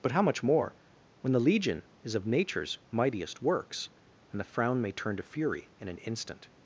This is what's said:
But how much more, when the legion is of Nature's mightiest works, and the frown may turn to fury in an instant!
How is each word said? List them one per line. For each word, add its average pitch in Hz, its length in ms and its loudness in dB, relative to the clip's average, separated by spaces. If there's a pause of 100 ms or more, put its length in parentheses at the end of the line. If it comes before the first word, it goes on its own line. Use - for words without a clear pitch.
But 127 120 2
how 175 80 4
much 175 220 2
more, 131 320 2 (460)
when 131 120 2
the 127 60 4
legion 139 440 2 (200)
is 113 120 -6
of 98 100 -2
Nature's 110 520 0 (140)
mightiest 110 500 -2
works, - 480 -2 (420)
and 101 80 -6
the 98 60 -4
frown 123 360 0
may 104 100 0
turn 104 260 -4
to 98 60 -8
fury 120 460 -4 (100)
in 101 80 -10
an 87 120 -8
instant! - 480 -8 (180)